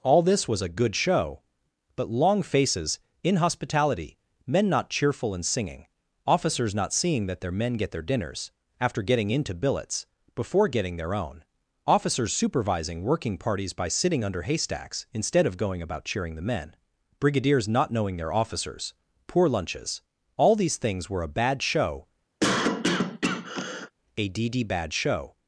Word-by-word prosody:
All 175 - +7
this 190 -3 +3
was 110 -4 0
a 85 -2 -5
"good 115 -6 +1
show." - - +2 0.6
But - - -3
long 185 - +4
faces, 135 - +2 0.2
inhospitality, 150 - +1 0.3
men 195 +3 +3
not 170 - +1
cheerful 140 -7 +1
and 85 -2 -7
singing, - - -2 0.4
officers 160 - +2
not 95 -3 -1
seeing 155 - +2
that 90 -1 -6
their 90 -1 -5
men 120 +6 -1
get 110 -2 -3
their 80 - -6
dinners, 80 - -3 0.3
after 125 -1 0
getting 110 -1 +2
into 135 -6 0
billets, 85 - -2 0.3
before 205 +2 +3
getting 90 -7 -2
their 85 +4 -4
own; 95 -9 -6 0.4
officers - - +3
supervising 100 - 0
working 125 - 0
parties 95 -2 -3
by 90 -1 -4
sitting 155 - +2
under 90 -3 -4
haystacks 155 +3 -3
instead 175 - +3
of 90 - -2
going 95 -4 -3
about 85 - -8
cheering 80 -3 -4
the 80 +6 -7
men; 95 -12 -4 0.4
brigadiers 140 -4 +3
not 115 +1 +2
knowing 105 -5 -1
their 80 -1 -5
officers; 110 +1 -2 0.3
poor 180 0 +5
lunches - - -3 0.4
all 215 - +8
these 185 -7 +1
things 95 -8 -3
were 95 -3 -2
a 80 - -4
"bad 120 - 0
show, - - 0 2.1
a 105 -2 -1
d 110 +5 -2
d 125 +1 -1
bad 85 -9 -3
show!" - - -1
115 Hz, 155 wpm, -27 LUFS, 90-145 Hz, 2.1 s, all